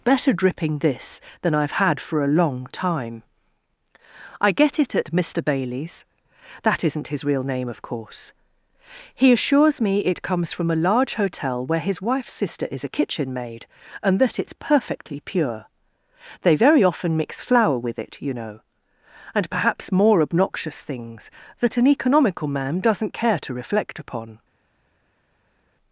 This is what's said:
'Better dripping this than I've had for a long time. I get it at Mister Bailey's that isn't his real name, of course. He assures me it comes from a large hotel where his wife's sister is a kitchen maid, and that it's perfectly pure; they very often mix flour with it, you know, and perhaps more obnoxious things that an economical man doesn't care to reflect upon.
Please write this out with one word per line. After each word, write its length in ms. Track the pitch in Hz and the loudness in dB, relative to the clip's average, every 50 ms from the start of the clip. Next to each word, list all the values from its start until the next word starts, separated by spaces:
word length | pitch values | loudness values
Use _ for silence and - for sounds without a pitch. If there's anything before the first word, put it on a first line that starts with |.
| _ | _
'Better 300 | 240 269 254 - 277 214 | 4 4 4 4 2 2
dripping 460 | 165 185 185 - - 170 151 151 143 | 4 2 2 2 2 -2 -2 0 2
this 420 | 160 151 127 - - - - - - - - _ - | 2 0 0 0 -6 -10 -10 -10 -12 -18 -16 _ -2
than 100 | 170 151 | 0 2
I've 200 | 151 147 143 - | 2 0 0 0
had 260 | - 196 185 151 127 | 0 2 2 2 0
for 240 | - - 165 151 143 | -4 -4 -2 0 2
a 100 | 139 147 | 2 4
long 340 | 165 175 151 127 127 127 123 | 4 2 2 0 -6 -10 -10
time. 500 | - - - 180 170 147 120 117 117 113 - _ _ _ _ _ _ _ _ _ _ _ _ _ _ _ _ _ - - - - - - | -8 -4 -2 -2 -2 -2 -4 -6 -8 -12 -16 _ _ _ _ _ _ _ _ _ _ _ _ _ _ _ _ _ -20 -20 -20 -20 -4 2
I 120 | - 208 | 2 2
get 280 | 180 - 294 285 - - | 4 4 2 2 4 0
it 160 | 285 - - | 0 2 0
at 180 | 190 - - 160 | -2 -2 2 0
Mister 300 | 175 175 - - - 131 | 0 0 0 -2 -2 0
Bailey's 640 | - 139 135 131 123 123 127 156 170 - - - _ _ _ _ _ _ _ - - - - - | 0 0 0 -2 -4 -4 -6 -6 -8 -10 -14 -16 _ _ _ _ _ _ _ -20 -20 -20 -2 0
that 200 | 220 190 - - | 0 0 2 0
isn't 240 | 156 - 156 143 | 0 0 0 -6
his 160 | - 151 135 - | -4 -6 -4 -2
real 200 | 143 143 135 127 | 0 0 0 0
name, 260 | 135 131 127 127 123 | -2 -4 -4 -4 -6
of 120 | 110 - | -8 -10
course. 520 | - - 127 117 110 - - - - - _ _ _ _ _ _ _ _ _ _ _ - - - - - _ | -8 -8 -8 -8 -8 -12 -16 -16 -16 -16 _ _ _ _ _ _ _ _ _ _ _ -20 -20 -20 -20 -20 _
He 160 | - 262 262 | 4 6 6
assures 480 | 247 226 - - 277 285 302 311 285 - | 6 4 4 2 4 6 6 4 4 2
me 200 | 233 196 196 202 | 0 2 2 2
it 240 | - 185 180 - - | 2 0 -2 -2 -2
comes 280 | - 190 175 175 - | -2 -2 -2 -2 -2
from 180 | - - 170 165 | -2 -2 0 0
a 160 | 165 160 160 | 2 2 2
large 280 | 180 208 247 269 - - | 2 2 2 2 0 0
hotel 520 | 226 208 190 - - - 135 127 123 127 | -2 -2 -2 -2 -4 -4 -2 -2 -2 -2
where 140 | 135 160 160 | 0 -2 0
his 220 | 139 190 190 - | 0 -2 -4 -2
wife's 320 | 190 220 254 269 247 - - | -2 -2 -2 -2 -4 -8 -6
sister 340 | - 214 - - - 143 - | -4 -4 -4 -2 -6 -6 -6
is 140 | - 131 - | -4 -6 -6
a 60 | 135 | -6
kitchen 420 | - - 294 - - - 139 131 | -2 -2 -2 -2 -2 -4 -4 -4
maid, 360 | 127 127 123 117 117 117 - _ _ _ - - - - - | -4 -6 -6 -8 -10 -14 -14 _ _ _ -20 -18 -16 -2 0
and 160 | 202 185 196 | 0 4 4
that 180 | 262 - - - | 2 2 2 -4
it's 140 | - - - | -6 -6 -10
perfectly 680 | _ - - 302 262 - - 151 - - - 139 143 | _ 0 2 2 2 2 -2 -10 -10 -8 -10 -10 -10
pure; 460 | _ - - 185 156 127 113 107 95 _ _ _ _ _ _ _ _ _ _ _ - - - - | _ -4 -2 0 0 0 -2 -6 -12 _ _ _ _ _ _ _ _ _ _ _ -20 -20 -20 0
they 140 | - 175 156 | 4 4 4
very 280 | 151 220 285 330 285 196 | 6 6 6 6 6 6
often 320 | 185 156 - - 170 160 | 4 2 0 -2 0 0
mix 240 | 160 160 - - - | 0 -2 -2 -6 -10
flour 380 | - - 247 240 226 175 139 | -2 2 4 4 4 4 2
with 220 | 120 117 120 117 - | 0 -2 -4 -4 -4
it, 200 | - _ - - - | -8 _ -12 -8 -6
you 100 | 143 127 | -6 -4
know, 280 | 120 113 110 107 110 _ _ _ _ _ _ _ _ _ _ - - - - - | -4 -6 -10 -12 -14 _ _ _ _ _ _ _ _ _ _ -20 -20 -20 -4 -2
and 160 | 214 175 - | -2 -2 0
perhaps 400 | - 180 - 233 - - - - | -4 0 0 0 -2 -2 -6 -2
more 280 | 185 180 202 220 214 175 | 0 4 4 6 6 4
obnoxious 600 | 151 - 165 165 190 190 - - - 160 - - | 2 2 2 0 0 0 -2 -6 -6 -6 -6 -8
things 480 | - - 139 120 117 117 113 117 - - _ - - - - _ | -8 -8 -10 -10 -10 -12 -14 -16 -18 -18 _ -20 -20 -20 -6 _
that 180 | - 226 - | -2 0 2
an 80 | 247 240 | 4 4
economical 600 | 277 285 - - 247 269 311 285 202 170 - 160 | 4 4 2 2 2 4 4 4 2 0 -2 -4
man 320 | 143 139 139 131 135 156 185 | -4 -2 -2 -2 -2 -2 0
doesn't 340 | 175 226 208 - 214 180 - | 0 0 0 0 -4 -6 -4
care 240 | - 233 240 196 | -2 0 0 0
to 160 | - - - 123 | 0 -4 -6 -8
reflect 460 | 123 123 - 202 208 - - - - | -8 -6 -2 -2 -2 -2 -4 -12 -14
upon. 400 | - - - 117 113 110 110 113 _ _ _ _ _ _ _ _ _ _ _ _ _ _ _ _ _ _ _ _ _ _ _ _ _ _ _ _ _ _ | -12 -8 -10 -10 -10 -10 -16 -20 _ _ _ _ _ _ _ _ _ _ _ _ _ _ _ _ _ _ _ _ _ _ _ _ _ _ _ _ _ _